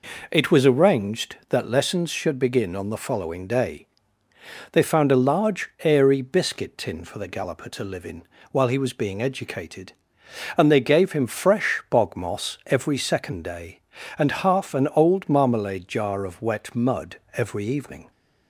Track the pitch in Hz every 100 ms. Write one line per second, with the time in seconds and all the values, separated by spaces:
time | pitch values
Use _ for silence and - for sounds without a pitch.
0 | - - - 170 - 156 135 127 190 143
1 | 101 113 - - _ 127 - 127 - 180
2 | 170 - 165 131 131 123 98 95 101 107
3 | - 117 82 90 92 123 104 76 - _
4 | _ _ _ _ - - - 165 - 160
5 | 143 131 131 165 220 185 - _ 165 147
6 | 139 139 131 185 - - - - - 82
7 | 85 110 92 95 87 82 - - 101 92
8 | 90 - - _ - 139 127 135 131 -
9 | 104 98 131 131 - - 82 - 92 _
10 | _ _ _ - - - 151 147 120 151
11 | 190 151 123 - 180 208 - - - 127
12 | 98 90 87 104 - - - 135 - 135
13 | - 160 - 92 82 87 85 - _ -
14 | - - 143 - 190 190 - 139 143 -
15 | 165 190 - 143 131 117 101 95 90 117
16 | 104 98 95 87 113 107 - 120 123 101
17 | 85 - _ - 117 104 104 143 - -
18 | - _ _ _